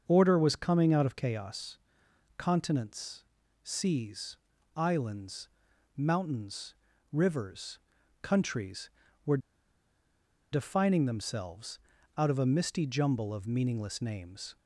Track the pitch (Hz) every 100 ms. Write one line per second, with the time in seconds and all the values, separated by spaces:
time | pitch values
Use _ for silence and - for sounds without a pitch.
0 | - 175 185 180 156 - - 175 165 151
1 | 135 - 127 110 95 - - - _ _
2 | _ _ _ - - 175 - 143 107 -
3 | - - _ _ _ _ - - 190 147
4 | 110 104 - - _ _ _ 156 170 170
5 | 117 101 95 - - _ _ _ _ -
6 | 147 175 180 123 101 - - _ _ _
7 | _ 143 185 151 98 87 - - _ _
8 | _ _ - 196 - 123 95 98 - _
9 | _ _ - 143 - _ _ _ _ _
10 | _ _ _ _ _ 147 - 190 196 180
11 | 135 113 - 117 90 90 - - _ _
12 | _ - 151 135 131 147 175 - 147 127
13 | 143 123 104 107 101 123 127 117 104 -
14 | 120 104 87 92 - -